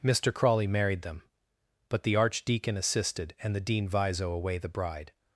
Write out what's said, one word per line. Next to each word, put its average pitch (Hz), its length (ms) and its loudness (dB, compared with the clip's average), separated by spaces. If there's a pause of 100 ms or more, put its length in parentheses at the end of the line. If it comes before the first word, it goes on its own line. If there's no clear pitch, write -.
Mister 127 280 2
Crawley 113 340 4
married 101 380 0
them; 82 180 -10 (680)
but - 140 -2
the 107 140 2
archdeacon 113 600 2
assisted, 95 680 -2
and 104 120 -2
the 98 60 -4
dean 107 260 0
viso 95 440 0
away 90 260 -2
the 87 100 -6
bride. 82 440 -6 (240)